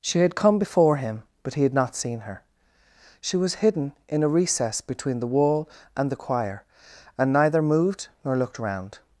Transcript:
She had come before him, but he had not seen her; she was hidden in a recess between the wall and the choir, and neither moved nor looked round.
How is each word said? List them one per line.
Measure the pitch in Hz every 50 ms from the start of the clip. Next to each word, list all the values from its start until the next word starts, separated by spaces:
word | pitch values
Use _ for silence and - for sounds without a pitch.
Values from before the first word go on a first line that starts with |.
She | - - - 170
had | 175 170 -
come | - - 214 208
before | 208 196 - - 185 165 156 147
him, | 139 131 110 110 110 - _ _ _ _
but | 131 -
he | 151 139
had | 135 131
not | 135 127 123 -
seen | - - 123 117 113
her; | 104 104 95 - _ _ _ _ _ _ _ _ _ _ _ _ - - _ _
she | - - -
was | 180 185 180 -
hidden | - - 214 - 165 139 143 - _ _ -
in | 151 151 151
a |
recess | 147 151 170 185 170 - - 127 110 110 -
between | _ - 131 - - 139 127 120
the | 120
wall | 120 127 139 147 147 151 151 156 _ - - - _ _
and | - 139 139
the | 135
choir, | - - - 131 123 113 101 95 95 _ _ _ _ - - - - - - _
and | - 131 135
neither | 135 143 151 156 156 160
moved | 156 151 151 160 170 190 196 - - - _ _ _
nor | 135 131
looked | 127 127 - -
round. | - 113 104 98 95 92 101 - - _ _ _ _